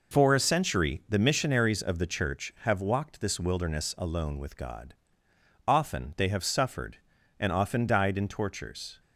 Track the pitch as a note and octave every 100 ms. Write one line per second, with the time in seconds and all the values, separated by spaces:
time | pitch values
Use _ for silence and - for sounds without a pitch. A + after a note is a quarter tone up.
0 | _ C#3+ C#3 C3+ - E3 F#3 G2+ D2+ D2+
1 | - G#2 A#2+ D3+ D#3 B2+ A2+ G#2 - E2+
2 | E2+ - D#2+ C#2 - - A#2 G2 G2 B2+
3 | D3+ - G#2 - F2+ F2+ F2 D2+ - -
4 | F2 E2 D2+ C#2+ C#2+ - B1+ A1+ B1 -
5 | _ _ _ _ _ _ - D3 D3+ C#2+
6 | B1+ - F#2+ G2+ - - C3 - A1 -
7 | _ _ _ _ G#2 F2 G2+ B2+ A#2 G#2+
8 | G2 G2 G2+ - G2+ - - - - -
9 | _